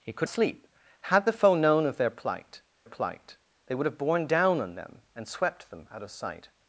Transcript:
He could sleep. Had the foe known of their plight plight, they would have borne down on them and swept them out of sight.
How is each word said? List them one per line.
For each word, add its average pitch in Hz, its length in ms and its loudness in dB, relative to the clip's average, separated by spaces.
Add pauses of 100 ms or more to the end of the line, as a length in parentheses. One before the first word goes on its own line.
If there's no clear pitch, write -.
He 113 120 -12
could - 160 -4
sleep. - 380 -2 (360)
Had 196 240 2
the 220 80 2
foe 202 220 6
known 156 300 4
of 135 120 -2
their 120 120 2
plight - 520 -8 (220)
plight, 90 540 -8 (300)
they 135 80 -4
would 139 120 -2
have 147 100 -4
borne 160 300 0
down 165 340 4
on 90 140 -6
them - 240 -14 (180)
and 113 100 -10
swept - 440 -4
them 82 200 -16
out 110 120 -14
of 98 80 -14
sight. - 400 -12 (180)